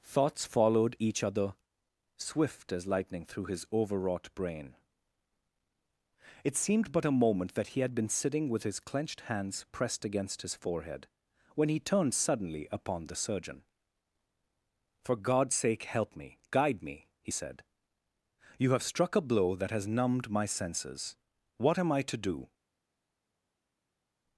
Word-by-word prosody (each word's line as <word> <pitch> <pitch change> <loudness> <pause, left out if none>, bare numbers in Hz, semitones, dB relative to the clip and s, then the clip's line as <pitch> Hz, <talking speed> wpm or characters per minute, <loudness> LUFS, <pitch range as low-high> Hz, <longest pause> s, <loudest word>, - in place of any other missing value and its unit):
Thoughts 140 +2 +1
followed 115 0 +5
each 110 +1 +1
other 100 -1 0 0.6
swift - - -1
as 90 -1 -3
lightning 95 -3 -2
through 100 - -7
his 90 -3 -5
overwrought 100 -5 0
brain. 80 -9 -6 1.7
It - - 0
seemed 220 +3 +3
but 170 -2 +2
a 150 - +4
moment 110 -8 +3
that 110 -2 -1
he 135 - -1
had 125 -1 0
been 110 -2 0
sitting 150 +6 +1
with 115 -4 -1
his 105 -4 -3
clenched 140 +3 -5
hands 95 -1 -4
pressed - - -2
against 100 -2 -3
his - - -3
forehead, 85 -2 -6 0.5
when 150 0 +4
he 155 +1 +2
turned 195 +4 +2
suddenly 80 - +1
upon 80 - -5
the - - -11
surgeon. - - -3 1.4
"For 125 - +1
God's 130 +4 +3
sake, 110 -1 +3
help - - -2
me, - - -15
guide - - +3
me!" 75 +2 -12
he - - -9
said. - - -5 0.9
"You 130 0 +4
have 130 - +4
struck 175 +4 +2
a - - +7
blow 105 - +3
that 95 +3 -3
has 105 -2 -2
numbed 125 +1 +1
my 105 0 +2
senses. 85 -9 -3 0.4
What 150 +9 +4
am 175 -4 +2
I 140 -1 +3
to 130 - -4
do? 95 - -4
110 Hz, 150 wpm, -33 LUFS, 95-130 Hz, 1.7 s, a